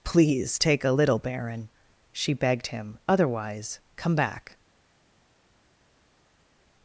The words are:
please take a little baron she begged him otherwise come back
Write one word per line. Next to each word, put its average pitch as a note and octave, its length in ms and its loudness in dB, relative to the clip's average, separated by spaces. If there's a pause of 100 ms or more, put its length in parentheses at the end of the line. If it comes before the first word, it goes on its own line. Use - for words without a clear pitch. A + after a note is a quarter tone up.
please D3+ 540 2
take D3 260 2
a C#3 80 2
little C3+ 280 4
baron A#2 500 -8 (420)
she - 220 -4
begged B2+ 340 0
him G#2+ 300 -10 (100)
otherwise A2+ 720 0 (180)
come E3+ 180 0
back - 420 -2 (2250)